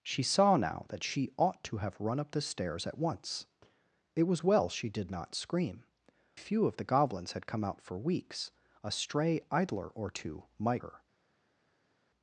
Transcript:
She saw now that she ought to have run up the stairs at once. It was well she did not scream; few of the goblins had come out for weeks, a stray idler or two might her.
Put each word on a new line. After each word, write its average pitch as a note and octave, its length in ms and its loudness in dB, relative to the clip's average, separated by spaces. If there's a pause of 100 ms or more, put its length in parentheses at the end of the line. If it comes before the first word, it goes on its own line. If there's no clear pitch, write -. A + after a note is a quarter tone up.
She - 200 -2
saw G3 340 6
now E2+ 320 0
that - 140 -6
she - 340 -2
ought F3+ 280 2
to A#2 120 -6
have G#2 220 -4
run A2+ 200 0
up D3 120 -6
the D3+ 100 -2
stairs F2 460 -4
at - 100 -8
once. D3 480 -4 (720)
It E3 80 4
was E3+ 200 2
well F#3 240 6
she A2+ 220 -6
did F#2+ 220 -4
not F2+ 240 -6
scream; D3 500 -2 (480)
few G#3+ 320 0
of A2+ 100 0
the G#2+ 80 -6
goblins B2 480 2
had - 160 -8
come A2 160 -2
out G2 180 -4
for F#2 160 -8
weeks, - 540 -4 (320)
a G#2 80 -4
stray D#3 480 0 (100)
idler C3 380 0
or G2+ 240 -6
two D#2 340 -8 (140)
might A#2 260 0
her. - 240 -12 (1200)